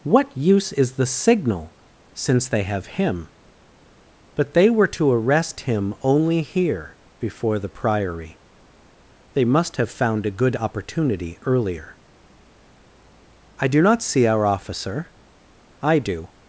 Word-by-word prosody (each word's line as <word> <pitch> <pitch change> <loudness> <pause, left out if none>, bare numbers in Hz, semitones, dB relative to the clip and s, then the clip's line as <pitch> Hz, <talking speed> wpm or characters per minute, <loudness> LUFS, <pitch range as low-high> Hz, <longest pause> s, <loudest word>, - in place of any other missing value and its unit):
"What 265 - +3
use 190 +8 +3
is 130 -2 +1
the 130 0 0
signal, 125 - +1 0.4
since 130 -1 +1
they 110 -5 0
have 95 -1 -5
him?" 90 - -2 1.0
"But 145 -1 -2
they 180 +5 +7
were 215 -4 +4
to 150 -5 +1
arrest 145 +7 +1
him 105 -6 -2
only 155 +5 +3
here, 155 - -3 0.2
before 110 -2 -3
the 100 0 -8
priory." 90 -8 -4 0.9
"They 135 -3 +2
must 165 +8 +1
have 120 -3 -1
found 110 -4 -1
a 105 - -1
good 125 +6 0
opportunity 110 - -4
earlier." 105 -11 -2 1.6
"I 135 - +2
do 150 +3 +4
not 225 +5 +5
see 130 - +3
our 110 -2 +2
officer." 100 -2 -3 0.7
"I 155 +2 +4
do." 85 - -6
130 Hz, 130 wpm, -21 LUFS, 105-160 Hz, 1.6 s, they